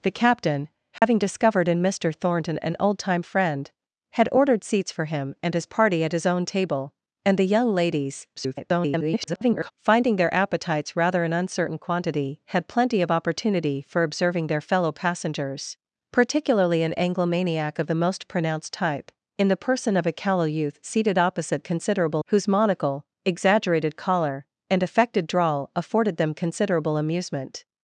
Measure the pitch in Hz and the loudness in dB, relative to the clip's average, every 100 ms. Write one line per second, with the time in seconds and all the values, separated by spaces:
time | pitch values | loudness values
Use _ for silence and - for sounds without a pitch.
0 | 196 - 240 240 170 143 151 _ _ - | -4 2 2 2 0 -2 -6 _ _ 0
1 | 220 226 196 - 226 196 170 175 185 - | 2 4 2 2 2 4 2 2 0 0
2 | 170 151 180 175 160 156 160 165 202 196 | -4 -2 0 0 -2 -4 -4 0 0 0
3 | - 175 - 196 180 143 143 _ _ _ | 0 -2 0 0 0 -2 -8 _ _ _
4 | _ - 226 254 277 220 - 202 - - | _ 0 2 4 4 2 0 -2 -2 -6
5 | 156 156 139 - 175 170 - - 220 170 | -4 -4 -6 -4 -2 -2 -4 2 2 2
6 | 160 170 180 180 175 196 185 139 139 _ | 0 0 0 0 -2 -2 -2 -2 -4 _
7 | _ _ 196 190 190 214 247 185 170 156 | _ _ 0 2 4 2 2 2 2 0
8 | 139 - - - 131 - - 175 165 165 | -2 -6 -18 -8 -6 -6 -2 0 2 0
9 | 156 220 - 170 240 220 - _ - 226 | 0 -2 -4 -2 0 0 -4 _ 2 2
10 | 247 196 170 180 196 165 - 151 - 170 | 2 2 2 2 0 -2 -2 -4 -2 0
11 | 170 180 165 165 185 - 156 160 - 175 | 0 0 0 -2 -2 -2 -4 -4 -4 -4
12 | 170 151 139 151 - 185 - 240 247 214 | -2 -2 -4 -8 -4 -4 -2 -2 0 0
13 | 170 165 - 160 220 190 156 139 - 175 | 2 0 0 -2 0 0 0 -4 -4 -2
14 | 165 - 180 175 156 151 - 185 165 151 | -2 0 0 0 -2 -2 0 0 0 -2
15 | 180 175 165 151 135 139 - - _ _ | -4 -2 -6 -4 -6 -8 -12 -16 _ _
16 | _ - 240 302 302 220 180 165 165 - | _ 0 2 0 0 2 4 2 0 0
17 | 180 180 175 170 180 160 151 - 156 165 | -2 0 0 0 0 -2 -4 -4 -2 0
18 | 175 190 - 180 160 156 - - 175 143 | 0 -2 -6 -4 -2 -4 -8 -4 -4 -4
19 | - _ _ - 196 190 - 254 240 190 | -10 _ _ -2 0 0 0 -2 0 0
20 | 170 165 202 185 160 156 147 - - 220 | 0 -2 -2 0 0 0 -4 -6 -4 0
21 | 220 185 175 - 156 147 - 170 - 196 | 2 2 0 0 -4 -4 -2 -4 -2 0
22 | 160 156 - 208 190 196 220 185 147 139 | 0 -2 0 0 2 2 2 0 -2 -4
23 | _ _ 190 175 190 208 190 160 151 - | _ _ -6 0 2 2 2 0 0 -4
24 | - 185 151 135 - _ _ 185 180 - | -2 0 0 -4 -12 _ _ 0 2 2
25 | 233 202 165 180 170 143 139 - - 220 | 2 0 0 0 2 0 -4 -6 -2 0
26 | 214 165 156 156 170 - 202 170 156 151 | 0 0 -2 -2 -4 -2 0 0 0 -2
27 | 156 175 180 143 131 - _ _ | -2 -4 -4 -8 -8 -14 _ _